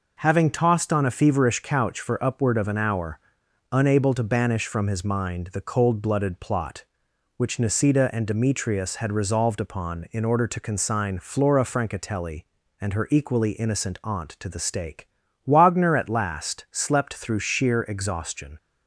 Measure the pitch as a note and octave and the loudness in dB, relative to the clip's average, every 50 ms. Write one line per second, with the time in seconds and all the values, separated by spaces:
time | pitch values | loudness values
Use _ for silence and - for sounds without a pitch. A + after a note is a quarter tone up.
0 | _ _ _ - - D#3 D#3+ E3+ E3 D3 - - D#3+ E3+ F3 E3 - - E3 D3+ | _ _ _ 0 2 4 6 6 4 4 2 2 4 4 4 4 2 0 0 2
1 | C#3 B2+ - - D3+ D3+ C3+ C#3 C3 A#2+ - - - - D3+ C3+ A#2+ G2 - - | 2 0 2 4 4 4 6 6 4 4 2 0 -4 -2 0 0 0 0 -2 -8
2 | - - A#2+ - - C3 - _ C#3 B2+ A#2 A2+ G2+ G#2 G#2 G#2+ G#2+ G#2+ G2+ F#2 | -6 -4 -4 -2 -2 -4 -2 _ 0 2 2 2 0 0 0 0 0 0 0 -2
3 | E2+ D#2+ D#2+ _ _ _ _ _ _ _ _ _ _ _ - C3 C#3 C#3+ C#3 C#3+ | -4 -6 -10 _ _ _ _ _ _ _ _ _ _ _ 2 2 4 6 6 6
4 | C3 C3+ B2+ B2 A#2 G2+ A#2+ A#2+ A#2+ A#2+ A#2 A2 - - - A2 G2+ G2+ G2+ F2 | 4 4 2 0 0 0 0 2 2 2 0 0 -2 -2 -2 -2 0 0 -2 -2
5 | F2+ G#2 G2 G2 F#2+ F2+ F2 F2 F2+ F#2 - G2 - - - B2+ A#2+ B2 A#2 G#2 | -2 -2 -2 -2 -2 -4 -4 -6 -8 -6 -8 -10 -8 -2 0 2 2 2 2 0
6 | G#2 G#2+ G#2 G2+ G2+ G2 F2 _ - - G#2+ F2+ D#2+ C2 - - _ _ _ _ | -2 -2 0 0 0 -2 -4 _ -6 -4 -4 -4 -4 -6 -12 -16 _ _ _ _
7 | _ _ _ _ _ _ _ - B2 A2+ - - A#2+ G#2+ - - - C#3+ C3+ C3+ | _ _ _ _ _ _ _ -4 -4 -4 0 -2 0 0 0 2 2 4 4 4
8 | C3 - - A2+ A2 G2+ G#2+ G#2+ B2 C3+ C3 - - A#2+ G#2 F#2+ F#2 F#2 - - | 2 2 0 -4 -2 -2 0 0 2 0 0 0 -2 -2 -2 -2 -2 -4 -6 -6
9 | A#2 G#2 G#2 G#2+ G2+ F#2+ A2+ A2 A2+ A#2 A2 - G#2 - - G2 F2 E2+ E2+ E2+ | -4 -2 -2 -2 0 0 0 0 0 0 0 -2 -8 -6 -6 -6 -6 -6 -6 -8
10 | E2+ - - A2+ A2 A2+ A#2+ A#2 A#2+ A2 - - - - G#2+ F#2+ - - A2 G#2 | -10 -8 -6 -4 -2 0 0 0 0 -2 -4 -8 -6 -6 -4 -4 -2 -2 -2 -2
11 | G#2 G2 F#2+ F2+ - - - C3+ C#3 C#3+ C#3+ C3+ B2 - - B2 A#2 G#2+ - F#2+ | -2 -2 -4 -6 -8 -6 -2 2 2 4 4 2 0 0 -2 -4 -2 -2 -4 -8
12 | - - A2 F#2 E2+ E2 D#2 D#2+ - _ _ _ _ _ _ _ G#2 G#2 F#2+ A2 | -6 -6 -6 -6 -6 -6 -8 -10 -14 _ _ _ _ _ _ _ -6 -4 -2 -2
13 | A2 - D3 D3+ - - B2+ A#2 A2 G#2+ G2 - A2+ A2 G#2 - - F#2+ F2+ - | 0 2 2 0 2 2 0 0 0 0 0 -2 -2 -2 -2 -2 -4 -6 -6 -6
14 | - A2 G#2 F#2 D#2+ D#2 - _ - F2 E2 F2 - - - G2 E2+ D#2+ - - | -6 -6 -6 -6 -8 -10 -14 _ -12 -10 -8 -6 -8 -6 -6 -6 -8 -8 -12 -16
15 | - _ _ _ _ _ _ _ _ C3 C#3+ D#3 E3+ F3+ F3 F3+ F3+ E3+ D#3 B2+ | -20 _ _ _ _ _ _ _ _ 4 6 6 6 6 6 4 2 2 2 2
16 | - G#2 A2 A#2 G#2 F2 D#2 D2 - - - - - _ - - - - C#3+ C#3+ | 0 0 -2 -2 -2 -2 -4 -6 -8 -8 -10 -10 -14 _ -8 -8 -2 0 0 0
17 | C#3 - - - - - A2+ G2+ - - - - C3+ B2 A#2+ A#2 - - G#2 G2 | 0 -2 -10 -12 -4 -2 -2 -2 -2 -2 -2 0 0 2 2 0 -2 -4 -6 -4
18 | F#2+ G#2 F2+ E2 D#2+ - - - C#2+ C#2+ D2 D2 _ _ _ _ _ | -4 -4 -4 -4 -6 -8 -10 -12 -14 -16 -18 -20 _ _ _ _ _